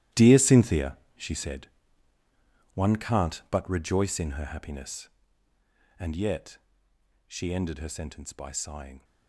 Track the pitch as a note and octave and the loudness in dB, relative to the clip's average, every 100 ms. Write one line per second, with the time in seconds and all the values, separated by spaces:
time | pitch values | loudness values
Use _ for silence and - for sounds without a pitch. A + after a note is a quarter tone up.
0 | _ - A2+ C3+ - C3 G#2+ D#2+ C#2 - | _ 6 8 10 8 6 6 0 -2 -10
1 | _ _ - D#2+ E2+ C#2 - _ _ _ | _ _ -10 -10 -8 -12 -16 _ _ _
2 | _ _ _ _ _ _ _ - G2 G#2+ | _ _ _ _ _ _ _ -2 0 0
3 | - A2+ E2 - _ F#2+ - F2+ D#2+ F#2 | 0 0 0 -4 _ -4 -2 -6 -2 -2
4 | G2 - D#2+ C#2+ D2 D2+ - C#2+ C2+ - | -2 -4 -6 -6 -10 -10 -12 -12 -12 -16
5 | - _ _ _ _ _ _ _ _ _ | -18 _ _ _ _ _ _ _ _ _
6 | E2+ D#2+ G#2 E2+ - - _ _ _ _ | -8 -4 -4 -4 -8 -20 _ _ _ _
7 | _ _ _ - F2+ F2+ E2+ D2 D#2 - | _ _ _ -8 -6 -4 -4 -6 -10 -10
8 | D#2 - D2 - C#2 C#2 - D2 C2+ C2 | -12 -12 -18 -14 -12 -10 -10 -12 -16 -20
9 | _ _ | _ _